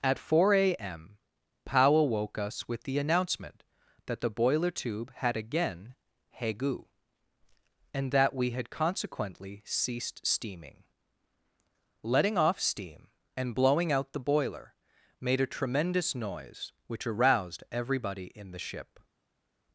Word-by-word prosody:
At 135 0 +3
four 185 +6 +5
A 195 -1 +5
M 95 -1 -10 0.5
Powell 140 +3 +6
woke 105 -2 -2
us 105 0 -4
with 120 -1 -6
the 135 0 -2
announcement 165 +5 0 0.4
that - - -4
the 120 - -1
boiler 140 +11 +2
tube 115 -5 -5
had 120 -3 0
again 110 - -3 0.5
hegu, 120 +3 -2 1.1
and 135 -1 -2
that 135 0 +5
we 125 -2 0
had 120 -1 -5
consequently 100 - -3
ceased 120 +2 -2
steaming. 95 -7 -2 1.2
Letting 135 - +3
off 170 +1 +4
steam, 90 -7 -2 0.3
and 130 -2 -2
blowing 140 +7 +4
out 135 -1 0
the 145 - -3
boiler, 145 +2 -1 0.5
made 130 +1 +1
a 135 - +4
tremendous 145 +7 0
noise, 110 -5 -7 0.2
which 115 - -6
aroused 115 -6 +3
everybody 120 -7 -3
in 100 -2 -14
the 90 0 -11
ship. - - -9
125 Hz, 130 wpm, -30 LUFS, 110-145 Hz, 1.2 s, Powell